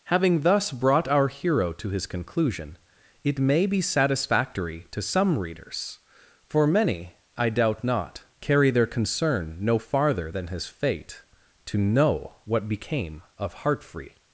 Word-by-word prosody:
Having 180 -2 +3
thus 200 +4 +3
brought 135 +5 +3
our 140 0 +4
hero 140 - 0
to 100 +5 -8
his 95 -1 -3
conclusion, 90 - -3 0.5
it 145 -1 -1
may 140 +7 +4
be 200 -1 +1
satisfactory 135 - 0
to 105 - -5
some 185 - +2
readers 85 -5 -7 0.5
(for 150 0 +3
many, 145 - +1 0.2
I 120 -1 +1
doubt 110 -1 +1
not, 125 -2 -3 0.2
carry 145 -2 +4
their 120 -2 +3
concern 110 - -1
no 115 +3 +2
farther 135 - 0
than 90 0 -6
his 90 -3 -6
fate) - - -4 0.4
to 105 - -4
know 120 +9 +2
what 110 -1 -1
became 105 - -5
of - - -6
Heartfree. - - -4
125 Hz, 140 wpm, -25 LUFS, 95-150 Hz, 0.5 s, our